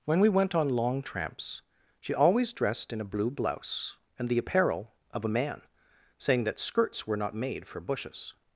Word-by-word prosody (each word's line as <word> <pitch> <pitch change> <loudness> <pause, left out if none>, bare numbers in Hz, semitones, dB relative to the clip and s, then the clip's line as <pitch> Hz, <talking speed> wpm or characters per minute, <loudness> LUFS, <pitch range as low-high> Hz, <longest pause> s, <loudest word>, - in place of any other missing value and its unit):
When 155 +4 +3
we 210 +2 +8
went 195 -2 +3
on 160 -3 +4
long 125 +1 0
tramps, - - -5 0.4
she - - -4
always 220 - +5
dressed 115 - -1
in 115 - -4
a 105 -3 -7
blue 105 +2 0
blouse 135 - -3 0.2
and 120 - -3
the 120 -1 +3
apparel 120 - +1 0.2
of 115 -2 -5
a 110 0 0
man, 135 +5 -1 0.6
saying 125 -3 +3
that 110 - -2
skirts 230 -1 +4
were 110 -1 -1
not 105 0 -3
made 130 +4 -4
for - - -9
bushes. - - -6
125 Hz, 190 wpm, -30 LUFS, 110-170 Hz, 0.6 s, we